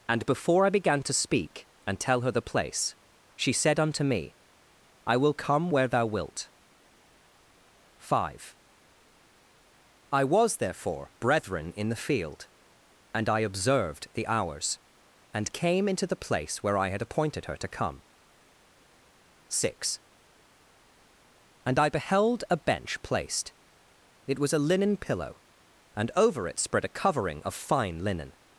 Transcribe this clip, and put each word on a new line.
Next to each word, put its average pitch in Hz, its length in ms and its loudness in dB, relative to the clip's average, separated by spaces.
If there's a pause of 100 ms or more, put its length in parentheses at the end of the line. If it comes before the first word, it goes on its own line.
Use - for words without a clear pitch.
And 117 180 0
before 175 400 4
I 196 40 4
began 170 340 2
to - 100 -4
speak - 540 -2 (180)
and 98 140 -2
tell 127 220 2
her 123 100 0
the 113 100 2
place, - 540 -4 (400)
she - 160 0
said 151 280 2
unto 156 240 0
me; 113 320 0 (720)
I 117 120 4
will 143 160 4
come 156 380 0
where 131 180 4
thou 117 180 2
wilt. 104 440 -6 (1500)
Five 87 580 -4 (1600)
I 139 140 4
was 202 320 4
therefore, 87 600 -4
brethren 95 540 0
in 107 160 -2
the 113 140 -4
field 92 460 -2 (680)
and 113 120 0
I 110 120 2
observed 101 760 0
the 113 120 -4
hours, 90 500 -2 (560)
and 107 200 -4
came 185 340 0
into 196 180 0
the - 140 -4
place - 460 -4
where 101 120 2
I 95 120 2
had 101 120 -4
appointed 147 440 -4
her 73 140 -6
to - 100 -8
come. 76 320 -6 (1500)
Six - 520 -4 (1600)
And 131 140 2
I 151 100 4
beheld 202 640 2
a 175 60 4
bench - 460 -4
placed; - 500 -4 (760)
it 135 140 -2
was 143 120 2
a 151 120 2
linen 190 320 4
pillow, - 440 -6 (540)
and 113 220 -2
over 170 320 2
it - 100 -6
spread - 240 0
a - 120 -6
covering 98 500 0
of 92 100 -4
fine 95 480 -2
linen. 85 320 -4 (240)